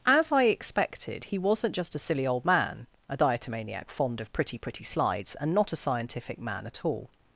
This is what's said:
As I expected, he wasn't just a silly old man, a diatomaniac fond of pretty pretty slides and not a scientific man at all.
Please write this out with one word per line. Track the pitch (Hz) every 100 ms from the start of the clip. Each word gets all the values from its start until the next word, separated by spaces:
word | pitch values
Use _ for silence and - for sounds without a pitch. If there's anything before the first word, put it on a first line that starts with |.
As | - 285 320
I | 277
expected, | 240 - - - - - - -
he | - 196
wasn't | 190 220 214
just | - 170
a | -
silly | - 143
old | 131 127
man, | 175 180 95 110 120 _ -
a |
diatomaniac | 135 143 120 - 113 107 98 -
fond | - 135 117
of | 110
pretty | - - 120
pretty | - -
slides | - - 120 92 98 -
and | 151
not | 190 202
a |
scientific | 151 143 123 120 - - 117
man | 117 98
at | 104 -
all. | 170 110 107 _ _